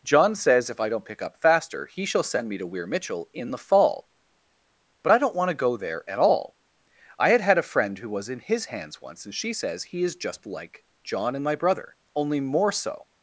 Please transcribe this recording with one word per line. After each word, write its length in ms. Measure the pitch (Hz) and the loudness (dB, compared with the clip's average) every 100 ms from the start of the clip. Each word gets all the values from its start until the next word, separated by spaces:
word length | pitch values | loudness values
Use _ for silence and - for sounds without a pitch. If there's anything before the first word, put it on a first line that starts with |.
John 300 | - 147 196 | 6 6 6
says 380 | 214 151 123 123 | 4 4 4 4
if 80 | 113 | -4
I 100 | 110 | -2
don't 160 | 113 | -2
pick 160 | 104 107 | -6 -10
up 160 | - _ | -10 _
faster 500 | 165 160 - 139 147 | 4 4 0 -10 -10
he 180 | - | -6
shall 180 | 190 190 | 0 0
send 260 | 160 - 113 | 0 -2 -4
me 80 | 95 | -6
to 100 | 90 | -6
Weir 200 | 92 87 | -6 -4
Mitchell 420 | 180 - 90 - | -6 -4 -8 -8
in 200 | - 123 | -10 -8
the 60 | 131 | -10
fall. 500 | - 196 175 - _ _ _ _ _ _ _ _ _ _ | 2 4 4 0 _ _ _ _ _ _ _ _ _ _
But 100 | - | 4
I 100 | 233 | 4
don't 160 | 277 | 4
want 140 | 175 180 | 0 -2
to 60 | |
go 220 | 151 127 117 | 0 0 0
there 300 | 90 80 - | -4 -6 -8
at 100 | 101 | 2
all. 380 | 180 - - _ _ _ _ _ - - | 4 4 -2 _ _ _ _ _ -20 0
I 120 | 151 | 2
had 100 | 233 | 4
had 160 | 196 185 | 6 4
a 60 | |
friend 340 | - 135 104 98 | 4 0 0 -4
who 100 | 110 | -6
was 200 | 101 101 | -6 -6
in 120 | 123 | -12
his 260 | - 226 - | -4 -4 -4
hands 340 | 110 78 - | -10 -12 -14
once, 240 | 65 82 | -16 -16
and 80 | 101 | -12
she 200 | 101 226 | -8 -8
says 340 | 226 95 87 | -6 -6 -8
he 180 | - 175 | -10 -4
is 140 | 180 - | -4 -4
just 320 | 98 - 107 | -8 -8 -12
like 360 | 82 82 - _ _ | -12 -12 -20 _ _
John 320 | - 101 113 135 | -8 -4 -2 -2
and 80 | |
my 100 | 147 | -4
brother, 420 | 151 175 185 - _ _ 147 | 0 0 0 -6 _ _ -4
only 240 | 147 147 | -2 -2
more 320 | 135 147 202 | 0 2 0
so! 340 | - - - - _ | 0 -6 -10 -16 _